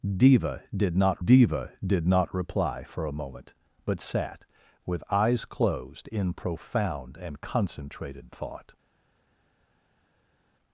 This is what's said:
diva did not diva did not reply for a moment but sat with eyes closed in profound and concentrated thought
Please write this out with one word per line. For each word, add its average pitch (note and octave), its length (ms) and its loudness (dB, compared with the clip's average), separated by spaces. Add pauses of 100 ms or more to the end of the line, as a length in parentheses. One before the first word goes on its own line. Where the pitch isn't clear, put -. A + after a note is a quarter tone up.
(180)
diva F#2 460 4 (120)
did F#2+ 200 2
not F#2+ 300 2
diva F2+ 480 6 (120)
did F2+ 200 2
not F#2 300 2
reply E2 500 -2
for - 200 -8
a D2+ 80 -4
moment D2 420 -10 (300)
but G2 160 -2
sat - 460 -6 (400)
with F2 240 -4
eyes A2+ 340 2
closed D2+ 640 -4
in G2 240 0
profound E2 840 -4
and D2+ 240 -10
concentrated C#2+ 920 -6
thought - 400 -12 (2000)